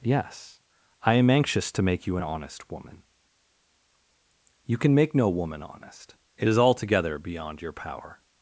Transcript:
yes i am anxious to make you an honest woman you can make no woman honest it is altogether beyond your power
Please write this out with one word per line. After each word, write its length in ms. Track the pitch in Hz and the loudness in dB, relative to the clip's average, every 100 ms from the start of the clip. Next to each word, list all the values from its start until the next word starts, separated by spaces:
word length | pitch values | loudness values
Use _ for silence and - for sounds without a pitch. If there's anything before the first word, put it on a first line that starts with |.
yes 580 | 113 135 - - - _ _ _ _ _ | 0 -2 -2 -14 -20 _ _ _ _ _
i 100 | - | 2
am 160 | 120 123 | 4 6
anxious 420 | 139 139 104 - | 4 2 -2 -4
to 80 | - | -2
make 260 | 95 90 - | 0 -2 -4
you 100 | |
an 80 | 90 | -4
honest 480 | 78 80 73 - - | -4 -8 -10 -16 -14
woman 320 | 80 85 - _ _ _ _ _ _ _ _ _ _ _ _ _ _ _ _ | -16 -16 -20 _ _ _ _ _ _ _ _ _ _ _ _ _ _ _ _
you 120 | - 113 | -6 0
can 180 | 151 | 4
make 200 | 139 156 | 4 4
no 140 | 143 107 | 4 2
woman 340 | 87 82 78 | 0 -4 -8
honest 520 | - - - - - _ _ _ | -14 -18 -20 -20 -20 _ _ _
it 120 | 110 | 2
is 100 | 110 | 4
altogether 600 | 123 123 107 101 82 76 | 4 2 0 0 0 -6
beyond 440 | 85 85 78 76 | -8 -10 -10 -10
your 120 | 82 | -12
power 480 | - 80 69 80 - _ _ | -12 -12 -12 -16 -20 _ _